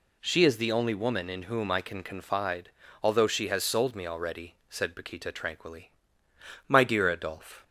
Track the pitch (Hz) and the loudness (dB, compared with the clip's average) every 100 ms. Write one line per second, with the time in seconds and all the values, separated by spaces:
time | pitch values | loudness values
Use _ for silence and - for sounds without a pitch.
0 | _ _ - 165 165 113 117 113 117 101 | _ _ -2 6 6 4 0 2 0 0
1 | 117 107 87 92 90 117 101 92 - 98 | 0 -2 -4 -8 -6 -4 0 -2 -2 -10
2 | 90 95 - 98 98 87 - _ - - | -10 -12 -4 -2 -2 -4 -8 _ -20 0
3 | 107 107 110 - 101 95 - 113 127 104 | 2 4 4 2 -2 -2 0 0 0 -2
4 | 87 82 85 82 85 _ _ - 90 87 | -8 -6 -6 -6 -12 _ _ -6 -6 -6
5 | - 87 87 - 85 78 82 82 - _ | -14 -10 -10 -6 -8 -8 -14 -16 -18 _
6 | _ _ _ _ - - _ 135 123 113 | _ _ _ _ -20 -20 _ 6 6 4
7 | 92 85 80 78 - - _ | 2 0 -6 -10 -16 -20 _